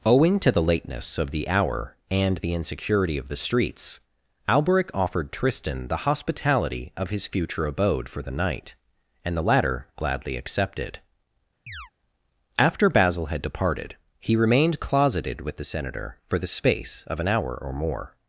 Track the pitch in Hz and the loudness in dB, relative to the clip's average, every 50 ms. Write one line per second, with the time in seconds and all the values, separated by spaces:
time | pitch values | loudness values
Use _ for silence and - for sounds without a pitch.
0 | - 110 120 135 156 175 196 196 - 139 98 92 80 82 85 80 - - 67 57 | 6 6 6 6 6 4 4 4 2 4 4 4 2 2 2 0 -2 -6 -8 -4
1 | - - - - 78 69 71 76 - - 90 98 95 69 57 55 55 - _ _ | -2 -2 0 -2 -2 -2 -2 -4 -2 0 0 0 0 0 -2 -4 -6 -8 _ _
2 | _ _ 95 95 95 95 95 82 - 85 85 85 80 - - - - - 104 101 | _ _ 0 0 2 2 0 0 -2 -2 -2 -2 -4 -4 -6 -6 -2 0 2 2
3 | 92 85 78 67 62 62 71 - - - - 123 104 67 - - - - - - | 2 0 0 -4 -4 -6 -6 -2 0 2 2 2 2 0 -2 -4 -4 -4 -4 -6
4 | _ _ _ _ _ _ _ _ _ - 110 139 151 180 185 190 185 - - 98 | _ _ _ _ _ _ _ _ _ 2 2 2 4 4 2 0 0 -2 0 0
5 | 92 90 - 90 76 69 - - - 131 - - - - 67 65 64 - 82 82 | 0 0 0 -4 -4 -4 -4 -2 -2 0 0 -2 -4 -4 -4 -4 -4 -4 -4 -2
6 | - 143 147 - - - - - - 143 143 120 85 - 127 64 60 - _ - | 0 0 -2 0 -2 -4 -4 -2 0 2 2 2 0 -2 -4 -6 -8 -10 _ -6
7 | 95 90 104 101 - - - 98 85 - - - 80 76 69 - 98 101 80 65 | -4 -4 -2 -2 -2 0 0 -2 -2 0 -2 -2 -2 -2 0 0 0 2 2 0
8 | 58 - - - 67 - 65 73 90 90 67 - - - - _ _ _ _ _ | -4 -6 -10 -8 -8 -6 -4 -2 -2 -2 -2 -4 -8 -14 -16 _ _ _ _ _
9 | _ _ _ _ _ 87 87 82 80 104 127 135 95 67 64 60 - _ _ - | _ _ _ _ _ -4 -2 0 2 4 4 4 4 2 -2 -4 -8 _ _ -4
10 | 76 71 67 65 - 71 64 62 - - - - 98 - - - - - - - | -2 -2 -2 -4 -4 -6 -8 -4 -2 -2 0 0 0 -2 -2 -8 -8 -8 -10 -16
11 | _ _ _ _ _ _ _ _ _ _ _ _ _ - - - 1077 932 _ _ | _ _ _ _ _ _ _ _ _ _ _ _ _ -14 -14 -14 -14 -16 _ _
12 | _ _ _ _ _ _ _ _ _ _ _ - 131 165 - - 208 190 - 110 | _ _ _ _ _ _ _ _ _ _ _ 2 2 2 4 2 2 4 6 6
13 | 95 90 85 87 80 73 80 73 73 76 - - 95 87 76 - 76 73 - _ | 4 4 2 0 -2 -4 -4 -4 -4 -6 -4 0 0 0 0 -2 -6 -12 -14 _
14 | _ _ _ _ - - 113 110 113 110 117 135 156 170 160 - - - - 139 | _ _ _ _ 0 2 4 4 6 6 6 6 4 2 0 -2 -2 0 2 4
15 | 143 139 101 85 67 65 60 - - 76 - - 73 - - 78 71 65 - 53 | 4 4 2 0 -2 -4 -6 -4 -6 -6 -4 -2 -4 -2 -2 -2 -4 -4 -6 -6
16 | 52 55 - _ _ _ 90 87 90 - - - - - 98 - - - - - | -8 -8 -12 _ _ _ -2 0 0 0 -2 2 2 2 2 2 -2 -6 -6 -6
17 | - - 82 78 85 95 107 113 80 64 62 - - 67 65 71 78 82 65 52 | -6 -6 -4 -2 0 0 0 0 0 -2 -6 -6 -6 -6 -4 -2 -2 -2 -2 -4
18 | - - _ _ _ | -6 -10 _ _ _